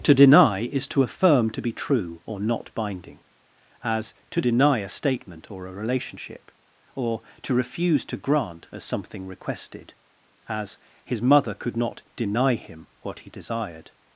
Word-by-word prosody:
To 145 - +7
deny 135 -7 +9
is 135 +3 -2
to 135 - +3
affirm 130 -5 +4
to - - -6
be 120 - -2
true 90 - -2
or 110 -3 -7
not 110 +3 -3
binding; 100 -5 -6 0.6
as, 110 -1 -2 0.2
to - - 0
deny 130 +3 +4
a 100 -2 -5
statement 105 - -4
or 95 -1 -9
a 95 - -11
relationship; 115 +6 -5 0.4
or 115 -4 -3 0.2
to 130 - -1
refuse 150 +4 +1
to - - -6
grant 135 - -1
as - - -10
something 95 - -6
requested; 95 0 -9 0.5
as, 110 -2 -5 0.3
his 120 -3 -4
mother 140 +3 +5
could 120 - -6
not 120 0 -3
deny 120 +4 +1
him 80 -8 -9
what - - -8
he - - -18
desired. 100 -9 -7
115 Hz, 155 wpm, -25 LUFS, 100-130 Hz, 0.6 s, deny